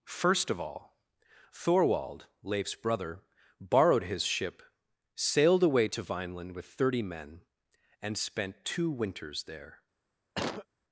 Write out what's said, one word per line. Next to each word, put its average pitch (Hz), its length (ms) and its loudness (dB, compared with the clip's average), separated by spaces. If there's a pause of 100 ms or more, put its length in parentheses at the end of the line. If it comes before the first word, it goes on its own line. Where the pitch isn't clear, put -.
First - 460 0
of 95 100 -2
all, 73 400 -10 (520)
Thorwald, 107 760 0 (160)
Leif's 101 320 -2
brother, 92 480 -4 (360)
borrowed 123 440 4
his 92 200 -4
ship, - 400 -4 (520)
sailed 175 480 4
away 131 260 6
to 107 140 -6
Vineland 90 520 -6
with 90 100 -10
thirty 127 360 0
men, 85 400 -8 (600)
and 107 160 -4
spent - 480 -6
two 170 240 -2
winters 101 540 -6
there. 76 380 -16 (1120)